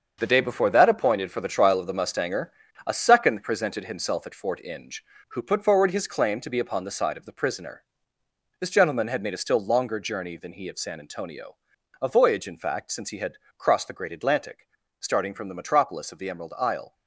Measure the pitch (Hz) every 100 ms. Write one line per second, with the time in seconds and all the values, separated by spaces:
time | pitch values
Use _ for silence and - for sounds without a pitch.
0 | _ _ 107 127 127 - 107 117 202 208
1 | 127 104 92 - 92 - 101 95 90 95
2 | 90 - 87 101 165 _ _ - - -
3 | - 233 147 107 - 104 107 104 95 92
4 | - 87 - - 98 87 - 78 64 -
5 | _ - _ - - 202 208 196 196 196
6 | 190 - 113 107 - 120 117 101 95 -
7 | 82 76 - - 139 117 78 - _ _
8 | _ _ _ _ _ _ 180 208 170 127
9 | 113 123 101 92 - 123 101 123 123 110
10 | 101 104 87 85 90 87 92 - 101 80
11 | 73 - 90 69 - _ _ _ _ _
12 | 131 226 226 104 101 82 82 82 - -
13 | 101 98 95 - _ _ - 107 - -
14 | 87 82 127 147 - - _ _ _ _
15 | - 110 98 95 101 90 - 147 135 80
16 | 78 82 92 87 82 - 123 80 - _